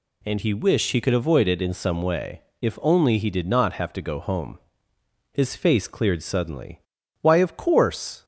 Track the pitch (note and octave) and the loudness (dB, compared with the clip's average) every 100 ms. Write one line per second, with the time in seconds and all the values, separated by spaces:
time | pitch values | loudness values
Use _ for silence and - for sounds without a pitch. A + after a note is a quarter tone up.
0 | _ _ G#2+ G#2 G#2+ G2+ G3 C3 - B2+ | _ _ -4 -2 -2 0 2 2 0 0
1 | B2+ A#2+ C3+ D#3 F#2 F2 F2+ F2+ F#2+ E2+ | 2 0 4 4 4 2 -2 -2 -2 0
2 | F2+ E2 G#1 - _ _ A2+ - D3+ F3 | -2 -2 -6 -12 _ _ -6 -2 2 4
3 | C#3+ A2 G#2+ F#2 F2 B2 G#2 - F2 G2 | 4 2 0 -2 0 0 0 -2 -6 -6
4 | D2+ D2 - F#2 B1+ - _ _ _ _ | -6 -6 -4 -4 -6 -12 _ _ _ _
5 | _ _ _ - C3+ - F3+ A#2+ - - | _ _ _ -2 -2 0 2 2 0 -2
6 | G#2+ F2 - F#2 E2 C#2 G1+ - _ _ | 0 0 -2 -4 -4 -8 -12 -18 _ _
7 | _ _ D#3+ E3 F3+ - - D4+ G#2+ - | _ _ 4 4 2 -2 2 4 2 0
8 | - - | -14 -14